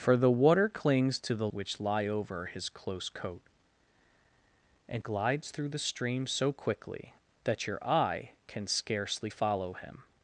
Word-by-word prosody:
For 125 0 +6
the 125 0 +7
water 160 - +7
clings 135 - +3
to 125 - -2
the 110 -1 -1
which 100 0 -5
lie 105 0 +1
over 100 -4 -3
his 90 0 -5
close 90 -2 -6
coat, - - -9 1.5
and 115 -2 -6
glides 115 +8 -1
through 145 -2 -5
the 150 - -5
stream 125 -2 -1
so 130 +3 +2
quickly - - -6 0.3
that - - 0
your - - -5
eye - - +1 0.2
can 100 - -8
scarcely 105 +2 -1
follow 100 -3 -1
him. - - -14
115 Hz, 150 wpm, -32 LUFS, 100-130 Hz, 1.5 s, the